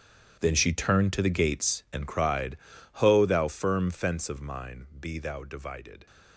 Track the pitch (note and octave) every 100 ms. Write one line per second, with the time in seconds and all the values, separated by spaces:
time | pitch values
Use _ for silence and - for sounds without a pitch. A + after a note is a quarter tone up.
0 | _ - - _ E2 D#2+ F2+ E2 - G2
1 | G2 F#2 F#2+ F2 D#2+ C#2+ - - _ D2
2 | C#2+ - D#2 C#2 C2 C2 - - - -
3 | G#2+ G#2+ G2+ F2+ D#2 - F#2+ F#2+ F2+ -
4 | F#2+ E2 - C#2 C#2+ C2+ B1+ B1 C2 C#2+
5 | E2 D#2+ D2 C#2+ C2+ C#2 C2+ C2 A1+ -
6 | - - _